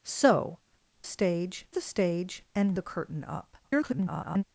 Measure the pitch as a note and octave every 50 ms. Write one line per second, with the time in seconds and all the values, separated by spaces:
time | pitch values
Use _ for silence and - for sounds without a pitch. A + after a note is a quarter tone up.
0 | _ - - - - C4+ G3 - - - E3+ - _ _ _ _ _ _ _ _
1 | - - - - G#3 F3+ F3 E3+ F3 F3+ - - - _ - F#4 - - - -
2 | F#3+ F3 E3+ E3+ F3+ F#3 - - - _ _ G#3 G3+ G3+ F#3 F#3 F3+ - - F3
3 | D#3 - D3+ D3+ - - D3 - - _ - - _ _ - D4 D4+ - - -
4 | F#3+ E3+ E3 D3+ - - E3 G3 G3 _